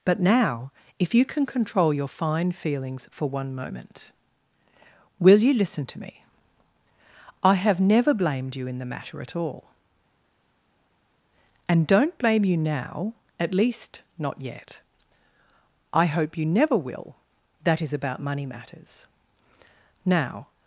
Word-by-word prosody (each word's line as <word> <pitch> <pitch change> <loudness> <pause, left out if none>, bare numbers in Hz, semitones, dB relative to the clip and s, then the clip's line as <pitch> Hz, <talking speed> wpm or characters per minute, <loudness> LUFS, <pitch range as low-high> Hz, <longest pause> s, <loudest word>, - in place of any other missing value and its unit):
But 180 -1 +2
now, 180 - +2 0.3
if 180 -2 -1
you 245 +2 +6
can 285 +1 -1
control 205 - +1
your 140 -1 -3
fine 160 +4 -2
feelings 135 -7 -6
for 150 - -4
one 135 -1 -6
moment, 65 - -11 1.1
will 190 +3 +10
you 255 +6 +5
listen 190 - 0
to - - -11
me? - - -15 1.2
I 190 +1 +7
have 195 0 +2
never 225 +9 +5
blamed 135 - -2
you 130 -1 -6
in 125 0 -7
the 130 - -8
matter 125 - -10
at 125 - -12
all, 165 -4 -6 2.0
and 165 -2 +4
don't 265 - +4
blame 220 -3 +3
you 185 -3 +2
now 155 - -3 0.2
at 170 +1 -2
least 235 +5 -1 0.2
not - - -5
yet." - - -12 1.1
"I 165 +1 +4
hope 160 0 -2
you 155 - -1
never 235 - +3
will 130 -8 -10 0.5
that 165 0 +2
is 155 - -4
about 140 -2 -4
money 140 0 -4
matters." 120 -3 -14 1.0
"Now 170 -8 0
165 Hz, 135 wpm, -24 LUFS, 140-200 Hz, 2.0 s, will